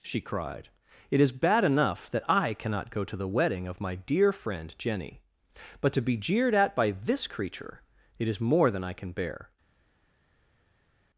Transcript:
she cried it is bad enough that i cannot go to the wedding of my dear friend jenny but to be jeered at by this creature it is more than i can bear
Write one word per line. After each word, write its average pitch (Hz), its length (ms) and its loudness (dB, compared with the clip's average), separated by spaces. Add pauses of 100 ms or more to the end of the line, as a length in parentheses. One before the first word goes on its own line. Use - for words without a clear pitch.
she - 180 -4
cried 80 500 -6 (420)
it 143 100 4
is 139 100 6
bad 175 320 2
enough 147 460 2
that - 180 -2
i 165 260 2
cannot 107 360 -4
go 104 160 -4
to 101 100 -8
the 95 120 -4
wedding 98 400 0
of 90 120 -8
my 92 160 -4
dear 185 380 2
friend 85 440 -8
jenny 101 440 -6 (580)
but 139 140 2
to 131 80 2
be 117 160 2
jeered 214 380 2
at 202 200 2
by 110 160 2
this 113 360 -2
creature - 540 -8 (360)
it 117 100 0
is 110 140 -2
more 131 300 4
than 95 120 -4
i 90 100 -6
can 90 180 -8
bear - 400 -6 (1700)